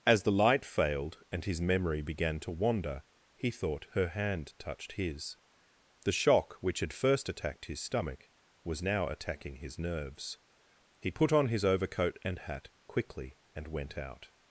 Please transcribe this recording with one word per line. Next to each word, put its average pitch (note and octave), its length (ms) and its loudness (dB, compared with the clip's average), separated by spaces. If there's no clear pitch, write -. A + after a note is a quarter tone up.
As A2+ 180 8
the G#2+ 80 4
light A2 340 6
failed D2 560 0
and F#2 140 -4
his E2+ 160 0
memory F2 400 2
began D#2 400 -2
to - 100 -6
wander E2+ 520 -2
he B2 160 -2
thought D2+ 420 -4
her F#2 160 0
hand F#2+ 500 -4
touched - 340 -10
his. D#2+ 440 -6
The G2+ 60 4
shock - 500 4
which F#2 180 -2
had - 140 -2
first - 360 0
attacked - 360 -6
his C#2+ 160 -8
stomach - 480 -4
was D#2 180 -4
now F#2+ 260 0
attacking D2 500 -8
his C#2 220 -10
nerves. D#2 580 -6
He - 120 -2
put D#3 200 2
on D3+ 160 6
his A2 180 0
overcoat F#2 580 2
and F#2 160 -4
hat - 300 -8
quickly C#2 500 -6
and D#2 120 -8
went D2 300 -6
out. C2 340 -10